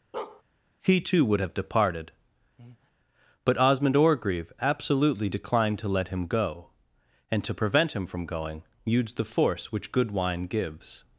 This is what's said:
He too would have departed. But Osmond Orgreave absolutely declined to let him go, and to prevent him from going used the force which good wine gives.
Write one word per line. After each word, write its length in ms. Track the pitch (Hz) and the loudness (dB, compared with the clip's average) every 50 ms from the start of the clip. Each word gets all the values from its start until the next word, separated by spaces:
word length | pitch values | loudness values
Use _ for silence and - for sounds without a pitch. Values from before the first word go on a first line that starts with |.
| _ _ - - - - - - _ _ _ _ _ _ _ _ | _ _ -10 -10 -8 -10 -14 -20 _ _ _ _ _ _ _ _
He 180 | - - 185 180 | 2 2 2 2
too 280 | 180 - - 175 139 | 2 2 2 4 4
would 140 | 107 104 98 | 4 4 2
have 120 | 98 85 | 0 -2
departed. 580 | - - 92 - - 113 107 95 85 82 80 - _ _ _ _ _ _ _ _ _ - 120 120 120 _ _ _ _ _ _ _ _ _ _ _ _ _ _ | -4 -6 -6 0 2 2 2 2 0 -4 -10 -12 _ _ _ _ _ _ _ _ _ -20 -20 -20 -20 _ _ _ _ _ _ _ _ _ _ _ _ _ _
But 140 | 123 123 | 0 2
Osmond 380 | - 127 135 139 131 143 139 131 | 4 4 4 4 4 2 2 4
Orgreave 560 | 143 156 165 156 117 - 101 90 85 80 - - - | 6 4 4 4 2 0 -2 -2 -2 -6 -10 -8 -4
absolutely 720 | 120 139 147 - - - 147 135 143 151 123 101 107 | -2 -2 -2 -2 -2 -2 0 2 2 2 0 0 -2
declined 520 | 101 - 101 - - - 117 110 107 107 101 | -4 -4 -6 -4 0 2 2 2 2 0 -2
to 100 | - 101 | -2 0
let 200 | 95 95 92 - | 0 0 0 0
him 180 | 98 92 87 | -2 -4 -2
go, 440 | 82 - 113 104 85 78 85 - - _ _ _ _ _ _ _ _ _ _ _ _ | -2 0 0 0 -2 -4 -10 -16 -20 _ _ _ _ _ _ _ _ _ _ _ _
and 120 | 113 107 | -4 -2
to 120 | - - - | -2 -4 -2
prevent 400 | - 110 101 92 147 165 165 - | -2 -2 2 2 2 2 2 -2
him 120 | 107 92 | -4 -6
from 200 | 85 - 90 85 | -4 -4 -6 -6
going 380 | 82 87 80 80 80 78 78 - _ _ _ _ | -4 -6 -6 -6 -6 -8 -10 -14 _ _ _ _
used 320 | 113 113 123 120 113 - | 0 0 0 0 -2 -4
the 80 | - 110 | -6 -6
force 480 | - - 170 151 104 87 - - - - | -2 0 0 2 2 0 -2 -6 -6 -6
which 180 | 101 - - | -6 -6 -2
good 200 | - 131 120 107 | -2 -2 0 0
wine 320 | 101 98 90 92 87 87 90 | -2 -2 -2 -2 -2 -4 -4
gives. 600 | 87 - 110 95 80 78 80 - - - - _ _ _ | -2 -2 -2 -4 -4 -8 -12 -16 -20 -20 -20 _ _ _